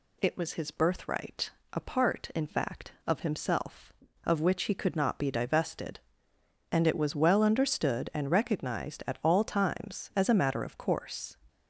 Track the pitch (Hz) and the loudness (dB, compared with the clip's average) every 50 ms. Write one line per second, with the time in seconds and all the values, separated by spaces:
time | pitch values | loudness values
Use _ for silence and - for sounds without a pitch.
0 | _ _ _ _ - 175 - - 170 - - - 156 - - - 160 175 180 - | _ _ _ _ -2 -2 0 -2 -6 -4 -4 -6 -6 -6 0 2 2 2 2 -2
1 | - - - - - - _ - - - - _ _ _ - 156 - - - 254 | -4 -4 -4 -4 -4 -8 _ -8 -8 -8 -8 _ _ _ -8 -6 -6 -4 -2 0
2 | 262 190 - - - - - 160 156 151 - - - - - - - - - _ | 0 0 0 -4 -10 -6 -4 -4 -4 -2 -2 -4 -4 -4 -8 -12 -16 -18 -18 _
3 | _ - 156 - - 156 156 - - - 175 - - - - - - - - _ | _ -2 -2 0 0 -4 -2 -2 0 0 0 0 -2 -6 -12 -16 -20 -20 -20 _
4 | - _ _ _ _ - 170 147 156 180 185 - - - 190 - - 180 143 156 | -20 _ _ _ _ 0 0 4 4 2 2 2 0 -2 -2 0 -2 -2 0 0
5 | 147 127 - _ 147 139 127 117 120 123 - 156 160 - - - - - - - | 0 0 0 _ -4 -2 0 -2 0 2 2 2 2 0 -6 -8 -8 -8 -10 -12
6 | _ _ _ _ _ _ _ _ _ _ _ _ _ _ - 165 165 160 160 160 | _ _ _ _ _ _ _ _ _ _ _ _ _ _ 2 4 4 4 4 2
7 | 151 143 - 147 151 165 190 208 214 214 220 240 277 - - - - 139 120 120 | 0 -2 2 4 4 6 6 6 4 4 4 2 2 0 0 0 0 0 0 0
8 | 147 - - 151 143 139 156 202 233 - 214 - - 127 117 90 67 143 - - | -4 -4 -4 -4 0 2 2 2 2 0 -2 -2 -2 -4 -4 -4 -6 -8 -8 -8
9 | - - 131 - - 156 170 196 220 - - 202 196 165 - - - - - - | -6 -6 -6 0 2 4 4 4 2 0 0 0 0 0 0 -4 -8 -10 -12 -12
10 | - - _ 196 190 - 226 190 143 135 - 120 117 - - - - - 170 - | -14 -4 _ 0 2 4 4 4 4 2 0 -2 -6 -6 -10 -6 -2 -2 -2 -2
11 | - - - - - - - _ - - _ _ _ | -2 -10 -12 -12 -12 -14 -16 _ -20 -20 _ _ _